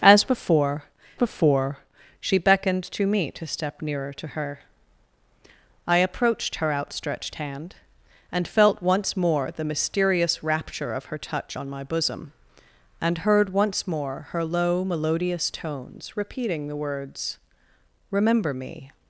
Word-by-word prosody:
As 205 Hz, +1 st, +11 dB
before 150 Hz, -, +2 dB, 0.3 s
before, 140 Hz, -, +2 dB, 0.4 s
she 190 Hz, -, +2 dB
beckoned 190 Hz, 0 st, +4 dB
to 200 Hz, -, 0 dB
me 195 Hz, -7 st, +1 dB
to 165 Hz, -, -9 dB
step 150 Hz, -1 st, -5 dB
nearer 140 Hz, -2 st, -4 dB
to 155 Hz, +2 st, -9 dB
her. 145 Hz, -2 st, -6 dB, 1.3 s
I 175 Hz, 0 st, +5 dB
approached 220 Hz, +6 st, +1 dB
her 155 Hz, -2 st, 0 dB
outstretched 145 Hz, +1 st, -4 dB
hand, 150 Hz, +4 st, -7 dB, 0.6 s
and 180 Hz, -1 st, 0 dB
felt 210 Hz, -3 st, +5 dB
once 185 Hz, +3 st, +2 dB
more 165 Hz, -7 st, +1 dB
the 155 Hz, -, -4 dB
mysterious 170 Hz, +2 st, +2 dB
rapture 155 Hz, 0 st, -2 dB
of -, -, -5 dB
her -, -, -7 dB
touch -, -, -6 dB
on 135 Hz, -, -6 dB
my 140 Hz, 0 st, -7 dB
bosom, 165 Hz, +3 st, -2 dB, 0.7 s
and 170 Hz, 0 st, +1 dB
heard 210 Hz, 0 st, +4 dB
once 200 Hz, 0 st, +1 dB
more 145 Hz, -4 st, -4 dB
her 170 Hz, -1 st, -1 dB
low, 175 Hz, +2 st, +1 dB
melodious 170 Hz, 0 st, 0 dB
tones 145 Hz, -, -9 dB
repeating 205 Hz, -, -3 dB
the 150 Hz, 0 st, -6 dB
words: 140 Hz, -2 st, -5 dB, 0.7 s
"Remember 205 Hz, -5 st, +3 dB
me. 130 Hz, +1 st, -10 dB
165 Hz, 135 wpm, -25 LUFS, 145-190 Hz, 1.3 s, As